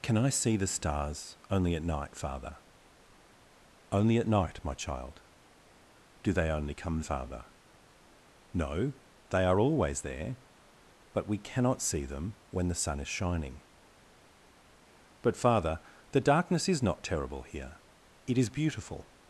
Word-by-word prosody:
"Can 110 Hz, -, +3 dB
I 130 Hz, +6 st, +5 dB
see 125 Hz, -5 st, +4 dB
the 95 Hz, -1 st, 0 dB
stars 75 Hz, -6 st, -2 dB
only 90 Hz, -3 st, +3 dB
at 80 Hz, -, -4 dB
night, 75 Hz, -4 st, -4 dB
father?" 65 Hz, -2 st, -7 dB, 1.3 s
"Only 110 Hz, +4 st, +5 dB
at 120 Hz, -, +1 dB
night, 100 Hz, -7 st, +2 dB
my -, -, -4 dB
child!" 65 Hz, -1 st, -8 dB, 1.0 s
"Do -, -, +3 dB
they 80 Hz, -, +2 dB
only 75 Hz, -2 st, -2 dB
come 80 Hz, 0 st, -4 dB
father?" 75 Hz, -5 st, -6 dB, 1.1 s
"No; 85 Hz, -, -1 dB, 0.4 s
they 95 Hz, -1 st, +4 dB
are 90 Hz, +1 st, +5 dB
always 120 Hz, -, +3 dB
there, -, -, -6 dB, 0.7 s
but -, -, -1 dB
we 105 Hz, 0 st, 0 dB
cannot 125 Hz, +5 st, +1 dB
see 75 Hz, -, +1 dB
them 75 Hz, -, -7 dB
when 90 Hz, -1 st, -1 dB
the 90 Hz, 0 st, 0 dB
sun 75 Hz, -4 st, 0 dB
is 70 Hz, -, -8 dB
shining." 85 Hz, -7 st, -3 dB, 1.6 s
"But, -, -, +2 dB
father, 105 Hz, -10 st, +3 dB, 0.3 s
the 140 Hz, -, +5 dB
darkness 170 Hz, +5 st, +4 dB
is 180 Hz, -9 st, +3 dB
not 95 Hz, -6 st, +1 dB
terrible -, -, -3 dB
here, -, -, -12 dB, 0.5 s
it 125 Hz, -, +1 dB
is 130 Hz, -4 st, +5 dB
beautiful!" 145 Hz, -3 st, -4 dB
95 Hz, 140 wpm, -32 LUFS, 75-120 Hz, 1.6 s, I